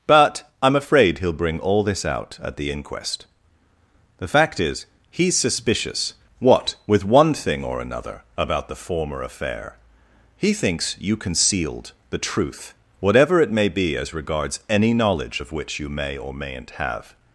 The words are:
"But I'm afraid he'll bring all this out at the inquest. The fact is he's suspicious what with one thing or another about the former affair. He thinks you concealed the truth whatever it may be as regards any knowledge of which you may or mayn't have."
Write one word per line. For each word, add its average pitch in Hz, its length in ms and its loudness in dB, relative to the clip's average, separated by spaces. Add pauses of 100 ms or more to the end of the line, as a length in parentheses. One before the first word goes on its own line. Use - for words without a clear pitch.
"But 151 420 4 (120)
I'm 135 140 4
afraid 123 440 4
he'll 90 140 0
bring 80 260 -2
all 104 240 2
this 101 220 -2
out 64 360 -6
at - 160 -8
the 71 140 -4
inquest. - 560 -10 (880)
The 92 100 -8
fact 151 320 2
is 73 260 -2 (240)
he's 175 260 0
suspicious - 800 -2 (260)
what 120 360 4 (120)
with 104 180 4
one 143 280 6
thing 71 300 -4
or 64 160 -4
another 60 440 -10 (140)
about 82 320 -2
the - 80 -8
former 76 460 -6
affair. 62 560 -10 (580)
He 208 160 0
thinks 98 460 -2
you 104 180 -2
concealed 80 760 -2 (180)
the - 80 -4
truth - 540 -4 (280)
whatever 143 400 4
it 127 100 2
may 104 180 2
be 82 280 0
as 71 160 -6
regards 76 560 -4
any 110 240 4
knowledge 98 480 0
of 73 140 -8
which 76 280 -6
you 73 80 -6
may 71 280 -6
or 65 160 -10
mayn't 67 400 -12
have." 58 440 -8 (200)